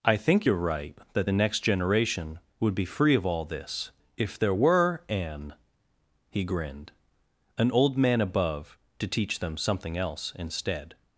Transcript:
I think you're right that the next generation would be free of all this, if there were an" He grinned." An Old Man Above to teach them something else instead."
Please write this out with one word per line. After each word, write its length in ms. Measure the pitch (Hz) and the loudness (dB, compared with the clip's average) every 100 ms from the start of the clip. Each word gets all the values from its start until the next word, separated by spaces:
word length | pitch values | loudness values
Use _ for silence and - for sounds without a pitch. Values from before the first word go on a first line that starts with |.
I 140 | - 107 | 2 2
think 300 | - 202 | 4 4
you're 220 | 147 92 85 | 4 2 0
right 300 | 78 76 - - | -2 -6 -14 -4
that 140 | 107 | -2
the 80 | 95 | 2
next 280 | 98 107 - | 2 2 0
generation 800 | - 95 90 107 113 - 78 80 _ _ | 0 2 4 2 2 -4 -8 -10 _ _
would 140 | 110 | -2
be 100 | 95 | 0
free 300 | 90 - 151 | -4 0 4
of 100 | 127 | 4
all 220 | 90 85 80 | 2 -2 -4
this, 460 | 73 73 - - _ _ - | -8 -8 -10 -10 _ _ -6
if 200 | 107 - | -6 0
there 160 | 107 | 0
were 480 | 95 143 180 175 170 - | 4 4 4 2 -2 -4
an" 460 | 101 82 73 73 - _ _ _ _ _ _ _ | -4 -4 -8 -12 -14 _ _ _ _ _ _ _
He 140 | 104 | -6
grinned." 480 | 90 90 76 71 76 _ _ _ _ _ _ - | -2 -4 -4 -10 -16 _ _ _ _ _ _ 0
An 100 | 117 | 2
Old 260 | 120 139 131 | 4 4 4
Man 240 | 131 120 | 2 2
Above 600 | 98 98 85 73 - - _ _ | 2 0 -2 -4 -10 -20 _ _
to 80 | 101 | -4
teach 320 | - 98 - | -2 -2 -4
them 180 | 85 80 | -6 -4
something 400 | - 95 82 85 | -2 -2 -4 -4
else 380 | 90 76 - | -4 -6 -12
instead." 600 | - 82 - - 80 76 - _ | -8 -8 -6 -6 -6 -8 -20 _